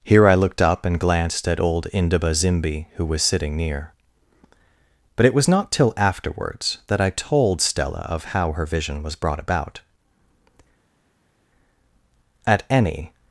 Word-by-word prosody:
Here 105 -1 +7
I 95 - +8
looked 95 0 0
up - - +2
and 85 -1 -1
glanced 85 -2 0
at 85 -1 0
old 85 -1 -1
Indaba 85 -4 0
zimbi, 80 -2 -1
who 85 - -4
was 80 -1 -3
sitting 75 -1 +1
near. 80 -1 -5 1.2
But 115 - +4
it 130 - +6
was 140 0 +3
not 190 +3 +2
till 110 - +3
afterwards 100 -3 -2
that 100 -1 0
I 95 -1 +2
told 115 - +1
Stella - - -1
of 85 -1 -6
how 90 -5 -2
her 80 +1 -4
vision 75 -2 -5
was 80 0 -8
brought 80 -4 -4
about. 75 - -5 2.7
"At - - +4
any 130 -6 0
85 Hz, 150 wpm, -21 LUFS, 80-95 Hz, 2.7 s, I